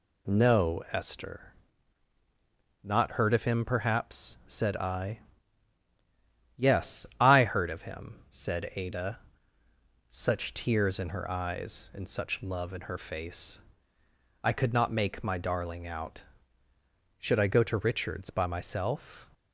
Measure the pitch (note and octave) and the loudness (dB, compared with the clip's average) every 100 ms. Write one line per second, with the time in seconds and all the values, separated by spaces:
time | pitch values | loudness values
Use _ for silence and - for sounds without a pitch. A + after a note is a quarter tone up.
0 | _ _ - G2+ A#2+ A2+ E2+ E2+ - F#2 | _ _ 0 6 8 6 4 -2 -4 -4
1 | - - - - - - _ _ _ _ | -4 -8 -10 -14 -16 -20 _ _ _ _
2 | _ _ _ _ _ _ _ _ G2+ G#2 | _ _ _ _ _ _ _ _ 0 2
3 | F2+ - G#2+ A#2 - A#2 A#2 A#2+ A2 A2 | 2 2 2 2 2 0 0 0 2 0
4 | - - - - - - G#2+ F#2 F#2 F#2 | 0 -4 -4 -8 -6 -2 0 -2 -4 -4
5 | F#2+ A2+ - _ _ _ _ _ _ _ | -6 -8 -14 _ _ _ _ _ _ _
6 | _ _ _ _ _ - C3 G2+ - - | _ _ _ _ _ 0 4 4 2 0
7 | - - B2+ C#3 A2+ G2+ E2+ E2 - F2+ | -2 4 8 8 6 2 -2 -6 -10 -12
8 | - - - - - F2 - G2 F#2 F2+ | -14 -18 -10 -4 -2 -2 -4 -6 -6 -4
9 | F#2 A2+ - _ _ _ _ _ _ _ | -6 -8 -16 _ _ _ _ _ _ _
10 | _ - - G#2+ - - - A2 G2 F#2+ | _ -2 0 0 -2 -4 0 2 2 0
11 | F2 F2+ F2 F2+ F2 F#2 G2 - - - | -4 -6 -4 -4 -4 -4 -4 -4 -4 -8
12 | F#2 - - - F#2+ F2+ F2+ F#2 - F2+ | -4 -4 -4 -6 -4 -6 -6 -8 -8 -10
13 | - D#2+ E2 - - - - _ _ _ | -8 -8 -4 -2 -2 -4 -12 _ _ _
14 | _ _ _ _ A2+ - B2 A#2+ A#2 A2 | _ _ _ _ -2 2 2 2 2 2
15 | G2+ - G2 F#2 F2+ F2+ F2 F2 E2+ D#2+ | -2 -2 -4 -2 -2 -2 -4 -8 -8 -8
16 | D#2+ - - - _ _ _ _ _ _ | -8 -12 -20 -20 _ _ _ _ _ _
17 | _ _ - A2+ G2+ A#2 A2+ G#2 A2+ - | _ _ 0 2 6 4 4 2 0 -2
18 | - E2+ - - F2+ F2 - G2 F#2+ C#3+ | -6 -6 -6 -2 -2 0 0 2 0 -4
19 | - - - _ _ | -8 -20 -20 _ _